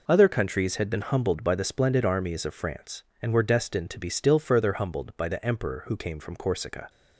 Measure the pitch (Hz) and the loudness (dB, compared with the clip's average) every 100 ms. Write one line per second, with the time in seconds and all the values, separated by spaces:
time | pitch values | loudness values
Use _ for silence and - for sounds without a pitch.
0 | - 180 196 - 98 - 92 - 104 107 | 4 6 6 6 0 0 0 -2 -2 -2
1 | - 135 110 80 - 92 95 - 131 131 | 0 0 2 0 0 0 -2 0 2 2
2 | 107 95 90 82 76 - 85 - - - | 2 0 -2 -4 -6 -6 -8 -8 -14 -16
3 | _ _ 113 117 107 117 - 95 82 - | _ _ 2 2 4 0 0 -6 -6 -8
4 | 87 - 139 151 - 123 107 - 98 76 | -6 0 4 2 4 2 2 -2 -4 -6
5 | 60 - 82 87 117 117 76 65 - 110 | -8 -6 -4 -2 -2 -2 -4 -6 -6 -6
6 | - 78 - 87 92 87 - - - _ | -4 -8 -10 -6 -4 -4 -6 -12 -14 _
7 | _ | _